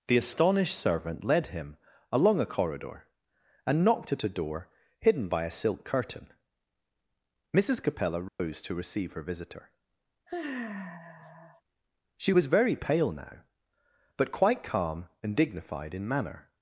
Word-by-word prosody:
The 120 - +5
astonished 185 +8 +5
servant 80 -1 +1
led - - +2
him 75 -3 -10 0.3
along - - +5
a - - +2
corridor - - -5 0.6
and 155 +7 +2
knocked 230 -7 +3
at 140 - -1
a 105 - 0
door 80 -4 -6 0.3
hidden 225 - +3
by 85 -1 -1
a 85 - -6
silk 80 - 0
curtain. - - -4 1.2
Missus 215 +6 +6
Capella 85 - -2
rose 90 -4 -6
to 90 - -6
receive 90 +1 -2
her 80 - -8
visitor. 85 +1 -10 2.5
She 195 - +3
was 180 -4 +6
very 225 - +4
pale 155 - +1
now, 70 -3 -14 0.7
but - - 0
quite - - +2
calm 85 0 -4
and 105 -1 -4
dignified 120 - -2
in 100 +3 -7
manner. 140 +1 -4
95 Hz, 135 wpm, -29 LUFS, -, 2.5 s, Missus